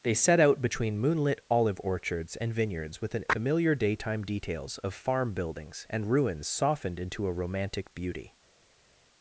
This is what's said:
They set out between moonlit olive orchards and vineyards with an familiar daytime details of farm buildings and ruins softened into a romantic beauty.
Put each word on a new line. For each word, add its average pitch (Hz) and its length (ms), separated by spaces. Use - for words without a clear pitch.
They 117 120
set 170 240
out 147 220
between 113 360
moonlit 143 520
olive 113 340
orchards 87 520
and 117 160
vineyards 95 500
with 110 120
an 107 180
familiar 156 440
daytime 110 480
details 92 560
of 95 160
farm 131 380
buildings 78 580
and 107 180
ruins 110 380
softened 135 520
into 90 280
a 92 40
romantic 95 640
beauty. 87 420